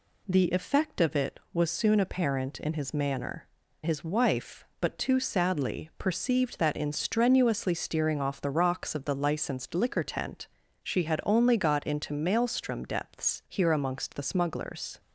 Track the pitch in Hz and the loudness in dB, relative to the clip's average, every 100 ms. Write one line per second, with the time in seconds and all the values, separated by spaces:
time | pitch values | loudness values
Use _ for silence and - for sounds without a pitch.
0 | _ _ - 185 185 180 - 285 311 - | _ _ 2 4 4 0 2 0 0 0
1 | 165 147 131 - _ 170 170 - 214 214 | 2 2 -2 -6 _ 0 0 2 2 4
2 | 190 - 151 135 131 - 151 156 139 147 | 2 0 0 0 -2 -4 -4 -2 -4 -2
3 | 143 131 120 - - _ _ _ 160 151 | 0 -2 -4 -8 -14 _ _ _ -4 -2
4 | 160 202 240 120 - - - _ - - | -2 0 2 0 -4 -20 -20 _ -4 -2
5 | - 262 - 185 175 165 127 - 156 _ | 0 0 2 0 0 0 -2 -4 -10 _
6 | 190 - - 254 254 - 160 - 147 151 | -4 -2 0 0 0 0 0 0 -2 -2
7 | - 226 240 262 240 214 - 170 - 156 | -2 2 4 6 4 2 -2 -2 -2 0
8 | 156 147 139 139 143 143 175 175 - 147 | 2 0 -2 -2 -2 2 2 0 -4 -4
9 | 139 139 143 151 - 131 - 170 247 - | -2 0 0 0 -2 -4 -2 0 0 0
10 | 151 - - - - _ _ _ - 185 | -4 -4 -6 -10 -18 _ _ _ -4 -2
11 | 156 160 - 220 240 226 160 147 - 147 | 0 0 2 4 4 4 4 2 0 -2
12 | - 147 165 220 240 - - 120 127 104 | -2 -2 0 0 0 -4 -6 -6 -4 -6
13 | - - - - _ - 170 151 139 131 | -6 -6 -4 -4 _ 0 2 2 0 -4
14 | - - - 180 170 123 - - - - | -6 -6 -2 0 0 -2 -6 -8 -12 -14
15 | _ | _